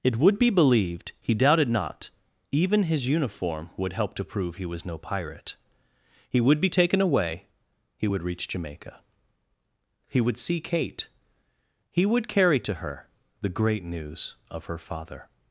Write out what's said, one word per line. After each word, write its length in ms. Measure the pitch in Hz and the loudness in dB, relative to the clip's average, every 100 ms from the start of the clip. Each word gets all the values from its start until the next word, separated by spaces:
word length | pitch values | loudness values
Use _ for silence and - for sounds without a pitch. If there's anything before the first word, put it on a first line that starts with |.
It 140 | 127 113 | 2 4
would 220 | 160 208 | 4 4
be 100 | 240 | 2
believed, 640 | 185 143 120 90 85 - _ | 6 6 6 2 -4 -12 _
he 140 | - | -2
doubted 340 | 110 131 160 135 | 2 4 4 2
not; 400 | 117 82 - - _ _ _ _ | 0 -2 -8 -16 _ _ _ _
even 300 | 143 180 208 | 0 2 2
his 260 | 170 156 123 | 2 0 2
uniform 600 | 160 127 - 87 78 82 | 0 0 -2 -4 -4 -8
would 160 | - 92 | -4 -4
help 240 | 92 104 | -2 -4
to 100 | - | -4
prove 300 | 92 104 87 | -4 -4 -4
he 100 | 85 | -4
was 200 | 87 85 | -8 -6
no 120 | 87 82 | -8 -10
pirate; 600 | - 98 80 71 - - _ _ _ _ _ _ _ | -6 -6 -6 -10 -14 -14 _ _ _ _ _ _ _
he 100 | 127 | 2
would 220 | 120 151 | 4 4
be 80 | 180 | 2
taken 320 | 185 175 190 | 2 2 2
away, 460 | 190 127 85 85 _ _ _ _ _ _ | 2 2 0 -4 _ _ _ _ _ _
he 100 | 107 | -2
would 160 | 98 | 0
reach 260 | 87 87 - | -2 -4 -6
Jamaica; 540 | 92 78 73 - - _ _ _ _ _ _ _ _ _ _ _ | -6 -8 -10 -16 -18 _ _ _ _ _ _ _ _ _ _ _
he 120 | 127 | 0
would 180 | 117 117 | 0 -2
see 220 | - 170 | -4 -4
Kate; 480 | - 170 104 - - _ _ _ _ _ _ _ _ | -2 -4 -4 -8 -14 _ _ _ _ _ _ _ _
he 160 | - 196 | 0 2
would 240 | 240 214 | 0 0
carry 320 | 202 185 139 | 2 4 2
to 140 | - | 0
her 340 | 87 80 69 - _ _ _ | -6 -6 -10 -16 _ _ _
the 80 | 98 | -6
great 360 | 90 110 107 | 0 0 0
news 500 | 87 85 76 71 - - _ | -4 -8 -8 -8 -10 -12 _
of 160 | 82 - | -12 -8
her 100 | 85 | -10
father. 540 | - 80 80 69 - _ _ | -8 -10 -10 -14 -16 _ _